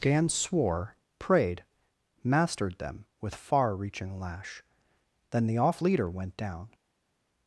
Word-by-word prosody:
Gan 150 Hz, +4 st, +4 dB
swore, 110 Hz, -, +1 dB, 0.2 s
prayed, 90 Hz, 0 st, +3 dB, 0.6 s
mastered 125 Hz, -, +2 dB
them 105 Hz, +1 st, -9 dB, 0.2 s
with 105 Hz, -3 st, -6 dB
far 130 Hz, -8 st, +2 dB
reaching 95 Hz, -1 st, -7 dB
lash, 90 Hz, +1 st, -10 dB, 0.7 s
then 120 Hz, -1 st, +2 dB
the 110 Hz, +1 st, +1 dB
off 170 Hz, +6 st, +3 dB
leader 180 Hz, -, +3 dB
went 95 Hz, +1 st, -8 dB
down. 100 Hz, -2 st, -8 dB
105 Hz, 120 wpm, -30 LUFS, 95-140 Hz, 0.7 s, Gan